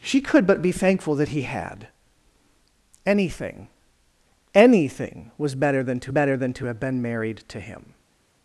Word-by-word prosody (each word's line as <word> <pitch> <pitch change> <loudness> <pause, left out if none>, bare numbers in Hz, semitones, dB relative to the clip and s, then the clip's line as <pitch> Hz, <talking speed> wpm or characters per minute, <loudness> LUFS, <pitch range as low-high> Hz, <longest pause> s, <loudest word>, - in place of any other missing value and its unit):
She 275 - +1
could 280 -5 +3
but 195 -2 +3
be 180 - +2
thankful 185 -3 0
that 150 0 -1
he 145 -1 -4
had. 125 - -9 1.2
Anything, 200 -2 -2 0.9
anything 175 - +4
was 150 -2 -4
better 135 -1 0
than 125 -1 -4
to 135 +2 -11
better 140 -1 +1
than 130 -1 -4
to 130 -1 -9
have 120 -2 -8
been 130 -2 -4
married 110 -2 -6
to - - -13
him. - - -18
140 Hz, 155 wpm, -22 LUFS, 125-185 Hz, 1.2 s, anything